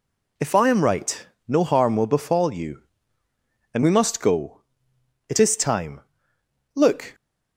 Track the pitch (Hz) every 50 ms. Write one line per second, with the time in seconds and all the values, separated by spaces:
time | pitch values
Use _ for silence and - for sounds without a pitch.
0 | _ _ _ _ _ _ _ _ 147 - - 196 233 262 254 208 156 120 98 80
1 | - - - - - _ _ _ _ - 127 160 175 - 151 131 127 120 113 107
2 | 113 110 143 143 - - 170 175 180 160 110 85 82 78 71 - _ _ _ _
3 | _ _ _ _ _ _ _ _ _ _ _ _ _ _ - 120 131 165 185 220
4 | 226 - - - - 104 90 80 71 - _ _ _ _ _ _ _ _ _ _
5 | _ _ _ _ _ _ - - 220 208 - - - 147 120 98 82 76 71 -
6 | _ _ _ _ _ _ _ _ _ _ _ _ _ _ _ 277 294 254 - -
7 | - - - _ _ _ _ _ _ _ _